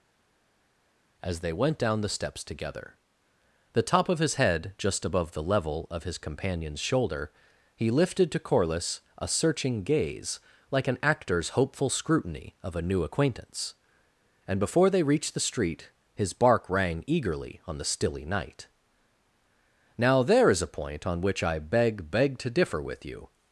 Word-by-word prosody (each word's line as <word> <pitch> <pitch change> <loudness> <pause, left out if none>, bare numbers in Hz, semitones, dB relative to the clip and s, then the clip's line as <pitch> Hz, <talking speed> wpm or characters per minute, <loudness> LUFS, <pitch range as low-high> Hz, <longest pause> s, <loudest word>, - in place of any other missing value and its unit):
As 85 -2 -5
they 85 -2 -3
went 140 - +1
down 110 -3 +1
the 105 - -2
steps - - -4
together, - - -10 0.8
the 115 - +3
top 180 +1 +3
of 180 -3 +2
his 160 -4 +2
head 95 - +1
just 100 -3 -1
above 85 -3 -1
the 75 - -6
level 80 -4 -1
of - - -7
his - - -6
companion's 80 -2 -6
shoulder, 130 - -1 0.4
he 115 -1 0
lifted 180 +5 +3
to 165 - 0
Corliss 85 - 0 0.2
a - - -6
searching 135 -8 +1
gaze - - -1 0.3
like 135 0 +1
an 125 - 0
actor's 85 - +1
hopeful 135 +1 +1
scrutiny 115 - -1
of 85 - -8
a 85 - -3
new 90 +1 0
acquaintance; 140 +5 -2 0.7
and 95 +1 -2
before 165 - +5
they 195 -2 +3
reached 150 0 +1
the - - -3
street 80 -3 -1 0.2
his 100 -4 -2
bark 120 -1 +4
rang 90 -4 0
eagerly 130 - -2
on - - -7
the - - -9
stilly - - -1
night: - - -6 1.3
"Now 130 +2 +6
there - - +7
is - - +5
a - - -6
point 75 +1 -9
on 85 -2 -2
which 95 +1 0
I 80 -2 0
beg 100 +1 +1
beg 135 - +2
to 125 - -4
differ 150 - +1
with 70 - -9
you. - - -13
105 Hz, 165 wpm, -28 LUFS, 85-135 Hz, 1.3 s, there